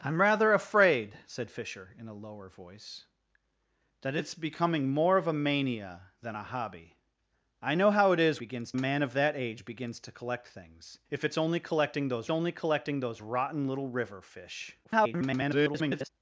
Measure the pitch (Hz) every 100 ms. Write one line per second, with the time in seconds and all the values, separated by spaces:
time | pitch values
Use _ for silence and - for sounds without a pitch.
0 | 135 160 202 214 220 202 - 214 190 135
1 | 104 - - - 117 - 110 101 95 120
2 | 113 104 107 107 95 - 87 104 - -
3 | _ _ _ _ _ _ _ _ _ _
4 | 135 151 147 - 160 - 170 160 135 143
5 | 170 190 165 151 147 143 135 117 98 90
6 | 95 _ 117 107 101 123 110 87 85 _
7 | _ _ _ _ _ _ 127 160 202 208
8 | 196 170 160 147 110 123 117 127 131 143
9 | 139 127 147 143 123 110 - 110 120 113
10 | - - 120 123 - - 85 82 - -
11 | _ 147 156 160 160 170 165 160 147 147
12 | 139 120 110 165 170 170 165 147 151 143
13 | 123 113 107 123 135 151 139 135 135 123
14 | 107 98 - - 87 - - - _ 226
15 | 214 170 135 131 139 143 147 151 156 131
16 | - _